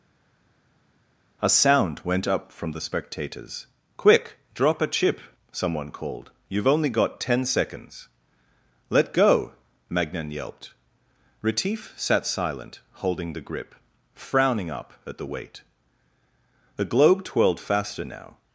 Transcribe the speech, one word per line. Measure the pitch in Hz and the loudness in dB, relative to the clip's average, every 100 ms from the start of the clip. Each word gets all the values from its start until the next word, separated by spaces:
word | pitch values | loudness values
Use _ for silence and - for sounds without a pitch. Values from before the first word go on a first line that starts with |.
| _ _ _ _ _ _ _ _ _ _ _ _ _ _ | _ _ _ _ _ _ _ _ _ _ _ _ _ _
A | 101 | 0
sound | - 139 143 95 78 | 2 4 4 2 -2
went | 87 92 101 | 0 0 2
up | 95 - | -2 -4
from | - 82 | -8 -6
the | 78 | -6
spectators. | - 87 - - 71 - 55 - - _ _ - | -4 -6 -6 -8 -8 -8 -14 -16 -18 _ _ 2
"Quick, | 202 165 - - _ - | 6 6 2 -20 _ 0
drop | 139 160 | 0 2
a | - | -2
chip," | - 185 - - _ _ | 0 0 -2 -12 _ _
someone | - 90 80 73 | -4 -2 -2 -6
called. | - 76 60 - _ _ | -8 -8 -8 -14 _ _
"You've | 98 110 | 0 2
only | 156 151 | 2 2
got | 113 95 - | 2 0 -2
ten | - 123 131 | 0 0 2
seconds..." | 101 82 65 55 - - _ _ _ _ _ _ _ _ | 0 -2 -6 -14 -20 -20 _ _ _ _ _ _ _ _
"Let | 123 160 | 2 2
go!" | - 208 101 64 - _ _ _ | 4 6 4 2 -14 _ _ _
Magnan | 87 82 85 76 | -2 0 -4 -6
yelped. | 73 58 - - _ _ _ _ _ _ _ | -6 -8 -12 -20 _ _ _ _ _ _ _
Retief | 110 110 190 220 - - | -2 -2 -4 -6 -10 -10
sat | - 107 - | 0 0 0
silent, | - 85 67 57 - _ - | -4 -4 -4 -10 -18 _ -4
holding | 95 85 85 | -4 -2 -4
the | 78 73 | -8 -8
grip, | 76 - - _ _ _ - | -8 -10 -18 _ _ _ -20
frowning | - 135 135 113 85 | -2 2 2 0 -4
up | 65 - - - | -8 -10 -16 -14
at | - | -10
the | 73 | -8
weight. | 69 - - _ _ _ _ _ _ _ _ _ _ _ - | -8 -10 -18 _ _ _ _ _ _ _ _ _ _ _ -6
The | 95 | 0
globe | 117 151 190 190 | 4 6 4 0
twirled | 120 101 85 | 2 2 2
faster | - 101 98 - 71 | -2 -2 -2 -8 -10
now. | 52 50 - _ | -12 -16 -20 _